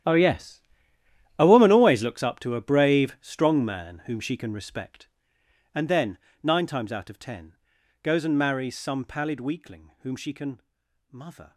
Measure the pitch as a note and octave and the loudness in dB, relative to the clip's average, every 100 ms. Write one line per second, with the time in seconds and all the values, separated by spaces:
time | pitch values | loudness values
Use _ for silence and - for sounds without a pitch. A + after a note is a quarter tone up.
0 | - E3 F3+ - - - _ _ _ _ | 2 4 2 0 -10 -20 _ _ _ _
1 | _ _ _ - D#3+ A#3 G#3 G#3+ A#3 A#2+ | _ _ _ 2 6 8 8 8 6 4
2 | A#2 - B2+ - B2 A#2+ A2+ C#3+ C#3+ C#3+ | -2 -4 -8 -6 -8 -8 0 2 4 4
3 | C3+ - - - D#3 D#3 A#2 F#2 E2+ E2+ | 0 -6 -20 0 2 2 -2 -6 -12 -16
4 | - A2+ G#2 B2 A2+ G#2 - A2+ F#2+ _ | -10 -10 -8 -8 -8 -10 -12 -12 -12 _
5 | - _ _ _ _ _ _ D#3 D3+ F3 | -20 _ _ _ _ _ _ -8 0 0
6 | A2+ F2+ _ _ D3 E3+ E3+ C3+ G#2+ A2 | -2 -8 _ _ -2 -2 -2 -6 -6 -10
7 | F#2 G2+ - G2+ D#2+ _ _ _ _ _ | -12 -18 -16 -16 -18 _ _ _ _ _
8 | D3+ E3 D#3+ C#3+ C#3+ C3 C3 - - C3+ | -4 -2 0 0 0 -2 -6 -8 -8 -8
9 | B2 D3+ D3+ C3 B2+ E3+ - E2+ D#2+ _ | -8 -8 -8 -6 -8 -8 -12 -20 -20 _
10 | C3 C3 D3+ C#3+ C#3+ A#2+ _ _ _ _ | -12 -10 -10 -10 -12 -12 _ _ _ _
11 | _ B2+ D#3+ - B2+ | _ -20 -20 -20 -20